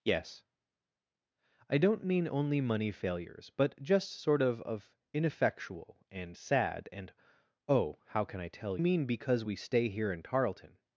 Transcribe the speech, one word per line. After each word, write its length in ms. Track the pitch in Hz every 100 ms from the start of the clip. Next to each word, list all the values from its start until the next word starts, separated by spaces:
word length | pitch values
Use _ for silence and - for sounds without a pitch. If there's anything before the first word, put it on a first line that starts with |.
"Yes. 400 | - 85 - - _ _ _ _ _ _ _ _ _ _ _ _ _
I 80 | 143
don't 260 | 185 220
mean 240 | 185 180 170
only 340 | 139 147 143
money 300 | 127 107 107
failures, 600 | 95 92 87 85 - -
but 260 | - 135 -
just 300 | 135 196 -
sort 300 | - - 147
of 200 | 131 113
of 340 | - 110 _ _ _
ineffectual 920 | 151 160 - 131 - - 85 - - _
and 240 | 95 87
sad, 540 | 87 - 135 95 85 -
and 220 | 101 92 _ _ _ _ _ -
oh, 280 | 135 80 - _
how 180 | 110
can 140 | 104 98
I 80 | 87
tell 300 | - 107 95
mean 300 | 170 180 127
because 380 | 120 - 123
we 140 | 107 98
stay 320 | - 120 117
here 240 | 101 107
in 100 | 87
Tarleton?" 560 | 82 131 120 - - _ _